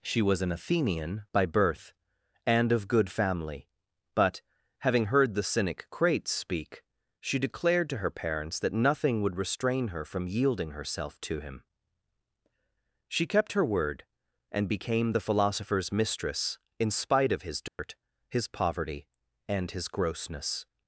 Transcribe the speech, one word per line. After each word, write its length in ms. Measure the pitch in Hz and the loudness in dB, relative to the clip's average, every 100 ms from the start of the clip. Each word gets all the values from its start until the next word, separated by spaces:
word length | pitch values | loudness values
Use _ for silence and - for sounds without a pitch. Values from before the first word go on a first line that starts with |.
She 200 | - 117 | -2 2
was 200 | 101 92 | 2 2
an 100 | 90 | 2
Athenian 720 | 85 - 170 127 82 78 107 - | -2 0 2 2 0 -2 -6 0
by 140 | 101 | 2
birth, 480 | 92 104 92 78 - _ _ _ _ _ | 4 4 2 2 -12 _ _ _ _ _
and 260 | - 117 117 | 0 2 4
of 160 | 117 101 | 0 4
good 240 | 117 101 | 2 4
family, 560 | - 98 90 78 71 _ _ _ _ _ | 2 0 0 -4 -8 _ _ _ _ _
but, 260 | - 95 - _ _ _ _ | 2 2 0 _ _ _ _
having 260 | 131 120 | 2 2
heard 300 | 104 139 135 | 4 4 4
the 80 | 101 | 0
Cynic 440 | - 117 95 - - | -2 0 0 -4 -12
Crates 400 | - 175 135 - | 0 2 2 -2
speak, 520 | - - 85 73 - _ _ _ _ | -6 -4 -4 -4 -16 _ _ _ _
she 180 | - 135 | -4 -2
declared 500 | 131 - 170 175 160 | -2 0 0 2 0
to 80 | 123 | -2
her 100 | 92 | -4
parents 480 | - 82 78 80 - | -2 -4 -2 -4 -2
that 140 | 98 | -2
nothing 480 | 110 127 151 143 113 | 2 2 2 0 2
would 160 | 101 90 | 0 -2
restrain 520 | 95 - 127 131 117 | -4 -2 -2 -2 -4
her 140 | 85 | -6
from 240 | 76 95 90 | -6 -6 -4
yielding 440 | 107 135 104 80 | 0 0 0 -4
herself 500 | 73 73 - 73 - | -8 -8 -6 -8 -8
to 180 | - 78 | -8 -6
him. 260 | 73 67 _ _ _ _ _ _ _ _ _ _ _ _ _ _ _ | -8 -14 _ _ _ _ _ _ _ _ _ _ _ _ _ _ _
She 200 | - 165 | -4 2
kept 260 | 202 208 | 2 2
her 120 | 202 | 0
word, 400 | 143 98 76 71 _ _ _ _ _ | 2 2 0 -4 _ _ _ _ _
and 160 | 104 98 | -2 0
became 460 | 104 - 113 117 | -2 0 0 2
the 80 | 107 | 0
philosopher's 720 | - 104 101 - 107 98 90 | 2 2 2 0 0 -2 0
mistress, 680 | 101 110 - 76 71 - - _ _ | 0 0 -2 -4 -4 -6 -8 _ _
in 120 | 113 | -2
spite 420 | - - 135 135 | -2 2 2 4
of 80 | 92 | 0
his 200 | 90 73 | -2 -8
dirt, 340 | - - - - _ _ _ | -10 -10 -12 -12 _ _ _
his 180 | 123 - | -4 -4
poverty, 580 | - 90 82 78 71 - _ _ _ - | -2 0 0 -6 -8 -12 _ _ _ -4
and 200 | 101 90 | -2 -2
his 200 | 92 - | -6 -6
grossness. 760 | - 85 80 - 76 - - - _ | -2 -2 -2 -8 -8 -6 -8 -12 _